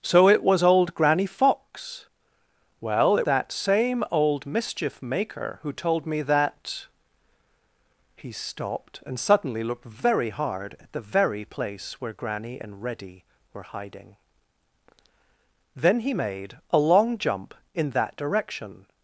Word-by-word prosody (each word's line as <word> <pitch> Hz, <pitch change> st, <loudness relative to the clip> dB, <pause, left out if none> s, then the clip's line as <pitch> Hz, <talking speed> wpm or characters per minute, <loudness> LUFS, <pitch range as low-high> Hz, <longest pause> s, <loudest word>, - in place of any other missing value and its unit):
"So 180 Hz, +2 st, +7 dB
it 205 Hz, -, +7 dB
was 190 Hz, -2 st, +4 dB
old 180 Hz, 0 st, +5 dB
Granny 160 Hz, +4 st, +4 dB
Fox! 275 Hz, -, -1 dB, 0.7 s
Well, -, -, +3 dB
it -, -, 0 dB
that -, -, 0 dB
same 230 Hz, +5 st, +1 dB
old 150 Hz, -3 st, +1 dB
mischief 225 Hz, +3 st, -4 dB
maker 175 Hz, -, -5 dB
who 150 Hz, -2 st, -5 dB
told 165 Hz, +1 st, -2 dB
me 155 Hz, -1 st, -2 dB
that" 145 Hz, 0 st, 0 dB, 1.3 s
He -, -, -13 dB
stopped -, -, -7 dB
and 130 Hz, -, -7 dB
suddenly 130 Hz, -, +2 dB
looked 120 Hz, +1 st, -6 dB
very 120 Hz, -, 0 dB
hard 100 Hz, -5 st, -5 dB
at -, -, -28 dB
the -, -, -5 dB
very 105 Hz, -, 0 dB
place 100 Hz, -1 st, -7 dB
where 120 Hz, -3 st, -6 dB
Granny 110 Hz, +4 st, -7 dB
and 100 Hz, -1 st, -13 dB
Reddy 95 Hz, -7 st, -9 dB, 0.3 s
were -, -, -11 dB
hiding. 100 Hz, 0 st, -13 dB, 1.6 s
Then 185 Hz, +9 st, +3 dB
he 270 Hz, +4 st, -2 dB
made, 100 Hz, -, -5 dB
a 160 Hz, -, +5 dB
long 200 Hz, +10 st, +5 dB
jump 95 Hz, -, -3 dB, 0.2 s
in 155 Hz, -5 st, -2 dB
that -, -, -1 dB
direction. 200 Hz, +9 st, -4 dB
150 Hz, 135 wpm, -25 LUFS, -, 1.6 s, So